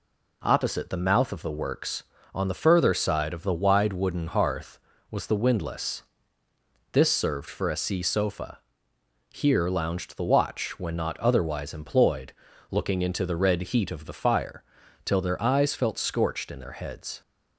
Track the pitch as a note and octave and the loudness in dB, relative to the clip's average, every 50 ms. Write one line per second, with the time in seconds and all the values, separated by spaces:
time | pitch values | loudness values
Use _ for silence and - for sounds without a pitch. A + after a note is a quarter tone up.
0 | _ _ _ _ _ _ _ _ - A2 B2+ C#3 C#3 A2 - E2+ C#2+ - - F2 | _ _ _ _ _ _ _ _ 2 2 2 4 2 -2 -2 -4 -4 -4 -4 -2
1 | F2+ F#2 G2 A2+ C3 - G#2 E2 - D#2+ D2+ D2+ D2 C2+ C2 - - - - - | 2 2 4 2 2 0 -4 -6 -4 -6 -4 -2 -4 -4 -6 -6 -8 -8 -8 -8
2 | - _ _ _ - - - F#2 G2 F#2+ F#2 - - D#3+ E3+ E3+ C#3 G#2+ F2+ - | -12 _ _ _ -20 -10 -4 -4 -2 -2 -2 2 4 6 6 6 6 4 2 2
3 | - - D#2+ D2+ D2+ D#2 E2 E2 E2 G2 F2+ E2 F#2+ G2 G2 G2+ G#2 G#2 F#2+ F2+ | 0 0 0 0 0 -2 -4 -4 -2 -2 -2 2 4 4 4 4 4 2 0 0
4 | F#2+ F#2 E2 F2 E2 D#2 - A2 F#2 D2 C2+ C2+ C#2 - - _ _ _ _ _ | -2 0 0 -2 -4 0 2 2 2 2 0 -4 -8 -12 -20 _ _ _ _ _
5 | _ _ - G#2 - - A2 G2+ A2+ B2+ B2 G2+ D#2+ C#2+ - - - - - - | _ _ -8 -8 -2 0 0 2 4 2 2 2 0 -4 -6 -6 -8 -8 -8 -10
6 | _ _ _ _ _ _ _ _ _ _ _ _ _ _ _ _ _ _ - C3+ | _ _ _ _ _ _ _ _ _ _ _ _ _ _ _ _ _ _ 2 4
7 | D#3+ - - - - E2 D2 C#2+ - - - - G2 F2 D#2 - - - G2+ F2+ | 4 4 2 0 0 -2 -2 -2 -8 -10 -6 -4 -2 -2 -2 -2 -2 -4 -2 -2
8 | F2 - - G#2+ G#2 G#2 - - - - - - _ _ _ _ _ _ _ _ | -2 -2 0 0 0 -2 -4 -6 -10 -10 -10 -20 _ _ _ _ _ _ _ _
9 | _ _ _ _ _ _ - - - D3 C3 F#2 E2+ F2+ F#2 E2+ D#2+ E2 E2+ F2 | _ _ _ _ _ _ -8 0 2 4 4 4 2 2 0 0 0 -2 -2 -4
10 | - - - - F2+ F2+ C3 B2+ - - - - - - - - F2+ E2+ E2 E2+ | -6 -10 -6 -6 0 2 4 4 2 0 -4 -8 -10 -10 -6 -6 -4 -4 -2 -2
11 | E2 E2 - - - A#2+ B2 A2 E2+ D#2+ D#2 C#2+ D2 D2 - D#2 D2+ - - C3 | -2 -4 -4 2 2 2 4 4 2 0 -2 -4 -6 -8 -8 -10 -10 0 4 4
12 | B2 F2+ D2 C2 C2+ - - _ _ - - - - _ F#2 F#2 F2 - F#2+ F#2 | 4 4 2 -2 -8 -14 -18 _ _ -20 -20 -20 -12 _ -2 -2 0 0 0 0
13 | F2+ F2+ F2+ - F#2+ E2 F2 E2 F#2+ F#2+ F2+ E2+ F2+ - - A#2+ G2 - E2 D2+ | 0 0 0 -2 -2 -2 0 2 2 2 2 2 -2 0 0 0 0 0 -6 -8
14 | D#2 D#2 E2 - - A#2+ A#2 F2+ C#2 - - - _ _ _ - - - _ _ | -8 -12 -12 -2 0 2 2 2 -2 -4 -10 -16 _ _ _ -20 -20 -20 _ _
15 | _ - G2+ F#2+ F2+ F2+ F2 - G#2 B2 C3+ C#3+ C#3+ C#3+ - - B2+ A2+ - - | _ 0 0 0 2 0 -2 0 0 2 4 2 2 0 0 -2 -2 -2 -2 -2
16 | - - - A#2+ A2 D#2+ - - - - - C2+ B1+ B1+ - - F2+ C#2+ B1 - | -6 -4 0 2 0 0 0 -6 -8 -8 -10 -10 -10 -12 -10 -8 -8 -8 -8 -8
17 | - - - - _ _ _ _ _ _ _ | -10 -12 -14 -14 _ _ _ _ _ _ _